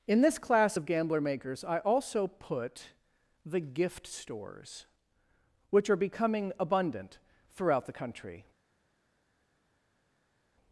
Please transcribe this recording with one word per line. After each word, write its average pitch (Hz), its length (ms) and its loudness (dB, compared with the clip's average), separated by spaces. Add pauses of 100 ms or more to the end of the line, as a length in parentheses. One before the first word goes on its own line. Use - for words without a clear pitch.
In 214 140 6
this 302 160 6
class 214 400 4
of 160 100 -2
gambler 160 360 0
makers 135 440 -4
I 170 140 -2
also 214 480 2
put - 680 -8 (520)
the 175 160 -2
"gift 156 460 -4
stores," - 800 -12 (840)
which 202 200 4
are 202 80 6
becoming 202 640 0
abundant 160 600 -2 (300)
throughout 151 360 0
the 131 80 -12
country. 98 520 -10 (2250)